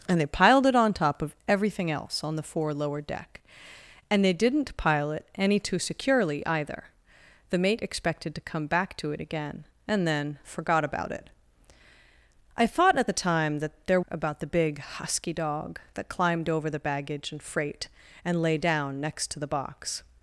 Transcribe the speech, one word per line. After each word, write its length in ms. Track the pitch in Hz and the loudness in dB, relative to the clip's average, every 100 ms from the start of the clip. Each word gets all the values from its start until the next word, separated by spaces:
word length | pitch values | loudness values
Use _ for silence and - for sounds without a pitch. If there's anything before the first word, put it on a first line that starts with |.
| - | 2
And 120 | 175 | 2
they 60 | |
piled 400 | 147 - 190 269 | 2 6 8 8
it 100 | 262 | 6
on 180 | 247 220 | 6 4
top 280 | 190 151 - | 4 0 0
of 120 | 151 - - | -8 -6 0
everything 440 | 202 208 - 170 | 2 2 0 -2
else 320 | 147 - - | -2 -4 -6
on 120 | 151 | -4
the 80 | 156 | -4
fore 300 | 151 165 151 | -4 -2 -2
lower 280 | 147 147 147 | -2 -2 -4
deck, 380 | 147 - - - _ - - - - - _ | -6 -10 -10 -20 _ -20 -20 -20 -20 -20 _
and 160 | 208 | 4
they 80 | 190 | 4
didn't 420 | 175 226 302 262 - | 4 2 2 -2 -2
pile 340 | 160 151 147 | 2 2 0
it 140 | 151 - - | -4 -8 -2
any 220 | 196 208 | 2 2
too 200 | - 180 | 0 -4
securely 680 | - 170 - 262 175 147 | -4 -4 2 2 2 -2
either. 400 | - 160 147 - - _ _ - - - _ | -2 -2 -2 -10 -14 _ _ -20 -20 -20 _
The 80 | 175 | 2
mate 240 | 185 226 | 2 2
expected 540 | - - 170 160 165 | -4 -2 -2 -2 -8
to 60 | - | -10
come 240 | - 160 | -8 -6
back 320 | 147 170 190 - | 0 0 0 -6
to 140 | 151 | -6
it 100 | 151 | -6
again, 420 | 156 156 147 - - _ - | -6 -6 -6 -10 -16 _ -2
and 200 | 208 165 | 0 2
then 300 | 151 147 147 | 0 -2 -8
forgot 400 | - - 165 160 | -12 -8 2 2
about 280 | 147 - - | 2 -4 -6
it. 180 | - - _ _ _ - - - - _ _ _ _ _ - | -8 -10 _ _ _ -20 -20 -20 -20 _ _ _ _ _ 0
I 100 | 233 | 0
thought 300 | - 370 302 | 4 4 4
at 100 | |
the 80 | 240 | 0
time 460 | 180 185 165 156 147 | 0 2 2 2 0
that 140 | 151 _ - | -4 _ 0
there 140 | 185 180 | 2 2
about 300 | 165 156 147 | -4 -4 -4
the 60 | 151 | -2
big 340 | 170 160 143 | 0 0 -2
husky 540 | - - 156 - - | -12 -10 -6 -4 -4
dog 460 | 165 156 147 165 165 - - | -4 -4 -4 -8 -14 -12 -12
that 120 | - | -10
climbed 400 | - 175 170 160 | 0 0 2 0
over 220 | 160 151 | -2 -2
the 100 | 143 | -4
baggage 520 | 151 143 143 147 - | -4 -4 -6 -8 -8
and 100 | 151 | -12
freight 460 | - 170 147 - - - - - | -6 -4 -4 -6 -14 -14 -20 -8
and 180 | 175 175 | -2 0
lay 160 | 160 160 | 2 2
down 420 | 170 156 139 135 | 2 0 -2 -4
next 300 | 151 - - | -6 -6 -8
to 80 | - | -6
the 80 | 143 | -4
box. 560 | 147 135 143 - - - - | -4 -6 -10 -10 -10 -12 -20